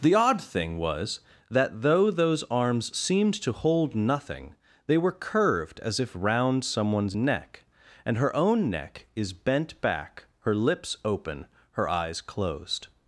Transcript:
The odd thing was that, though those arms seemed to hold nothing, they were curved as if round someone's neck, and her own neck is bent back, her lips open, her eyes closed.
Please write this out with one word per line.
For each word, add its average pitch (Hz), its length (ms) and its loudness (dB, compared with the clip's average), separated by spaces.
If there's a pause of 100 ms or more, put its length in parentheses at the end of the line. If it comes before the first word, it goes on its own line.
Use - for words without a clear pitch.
The 165 140 6
odd 233 260 4
thing 82 360 -4
was 82 420 -2 (300)
that, 117 320 0
though 175 280 4
those 165 340 2
arms 123 520 0
seemed 196 400 2
to - 160 -2
hold 160 440 0
nothing, 107 600 -2 (320)
they 156 100 4
were 175 140 2
curved 156 680 0
as 110 180 -2
if 123 160 -2
round 120 480 2
someone's 104 540 0
neck, 113 480 -4 (420)
and 117 120 0
her 131 180 0
own 196 340 2
neck 78 460 -6
is 101 180 -4
bent 139 480 -2
back, 80 440 -4 (160)
her 110 140 0
lips 123 480 -2
open, 78 440 -4 (240)
her 95 180 -2
eyes 85 320 -2
closed. - 680 -6 (180)